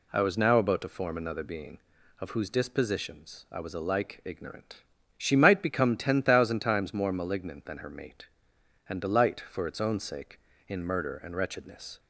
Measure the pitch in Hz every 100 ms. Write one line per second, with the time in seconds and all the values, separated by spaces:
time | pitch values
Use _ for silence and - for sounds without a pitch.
0 | _ 104 98 95 110 120 101 90 90 -
1 | 90 82 82 80 78 82 73 - _ _
2 | _ _ 139 117 101 127 123 - 117 95
3 | - 76 - - - - 82 85 82 95
4 | 101 - 92 82 - - _ - _ _
5 | _ _ - 139 160 208 - - 127 113
6 | - 139 131 123 113 113 117 104 92 101
7 | 98 92 87 98 87 73 - 76 73 71
8 | 73 _ - _ _ _ _ _ _ 95
9 | 98 110 117 - - - 82 - 110 107
10 | - 71 - - _ _ _ 95 87 92
11 | 73 71 87 87 92 - 67 - - -